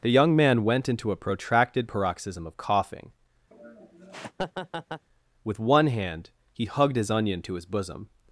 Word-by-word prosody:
The 115 - 0
young 140 +6 +6
man 135 -7 +5
went 125 +5 +1
into 115 -3 -2
a - - -2
protracted 115 +6 +1
paroxysm 95 -4 -5
of 80 - -15
coughing. - - -2 2.3
With 105 -2 -5
one 145 +7 +5
hand 90 - -5 0.2
he 115 - -4
hugged 140 +3 +2
his 110 -3 -1
onion 105 -5 0
to 95 - -8
his 85 -1 -9
bosom. 95 +1 -7
110 Hz, 145 wpm, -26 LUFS, 95-125 Hz, 2.3 s, young